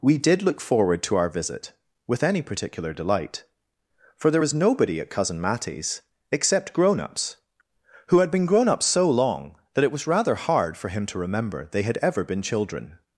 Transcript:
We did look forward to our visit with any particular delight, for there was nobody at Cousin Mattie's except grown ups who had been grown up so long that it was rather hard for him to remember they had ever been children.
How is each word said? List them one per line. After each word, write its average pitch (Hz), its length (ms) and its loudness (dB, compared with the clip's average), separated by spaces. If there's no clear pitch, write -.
We 143 160 4
did 170 240 4
look 190 180 0
forward 92 440 2
to - 120 0
our 87 140 2
visit 82 440 -6
with 120 160 0
any 175 180 0
particular 90 500 -6
delight, 85 520 -2
for 156 140 4
there 160 100 2
was 147 160 0
nobody 147 460 2
at - 100 -10
Cousin 90 300 -4
Mattie's 90 640 -4
except 190 420 0
grown 175 280 2
ups - 360 -8
who 180 120 6
had 175 100 2
been 180 160 2
grown 214 220 4
up - 140 2
so 180 280 2
long 101 460 0
that 139 100 4
it 135 80 0
was 147 140 -8
rather 170 280 0
hard 95 420 0
for 101 120 -8
him 104 180 -4
to - 120 -8
remember 90 480 -4
they 101 160 -2
had 113 180 -2
ever 151 240 0
been 95 180 -4
children. 82 560 -6